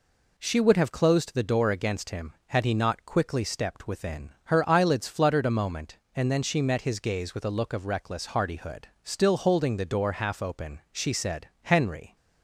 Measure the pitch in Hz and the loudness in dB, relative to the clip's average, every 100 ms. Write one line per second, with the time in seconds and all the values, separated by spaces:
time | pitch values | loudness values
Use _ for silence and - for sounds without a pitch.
0 | _ _ _ _ - 240 226 185 151 - | _ _ _ _ -2 4 6 4 2 4
1 | 165 170 - 131 107 117 117 95 107 98 | 4 4 2 -4 0 2 2 2 -2 -4
2 | - 90 80 _ _ 127 120 110 113 - | -6 -8 -8 _ _ 0 2 2 2 -2
3 | - 170 156 135 107 - 98 - - 95 | -2 -2 0 -4 -4 -4 -6 -6 -10 -8
4 | 90 76 71 _ - 165 160 165 180 131 | -6 -8 -12 _ 0 0 4 4 4 2
5 | - - 151 147 123 113 98 82 78 - | -2 2 2 4 0 0 -2 -6 -12 -18
6 | _ - 127 135 131 156 131 127 139 107 | _ -4 -2 0 -2 0 0 0 -2 -4
7 | 117 95 90 107 107 104 117 110 95 98 | -4 -4 -4 -6 -4 -2 -4 -4 -4 -6
8 | - 90 - 117 98 80 82 62 - _ | -6 -10 -4 -2 -2 -6 -10 -14 -18 _
9 | - - 196 185 185 180 147 104 90 104 | -12 2 2 4 2 2 0 -2 -2 0
10 | 101 92 107 - 95 - 78 76 _ - | 0 -2 -6 -4 -8 -8 -12 -12 _ -6
11 | 147 123 101 78 - _ - 175 110 95 | -4 -4 -4 -6 -12 _ 2 2 2 -6
12 | - _ _ _ | -14 _ _ _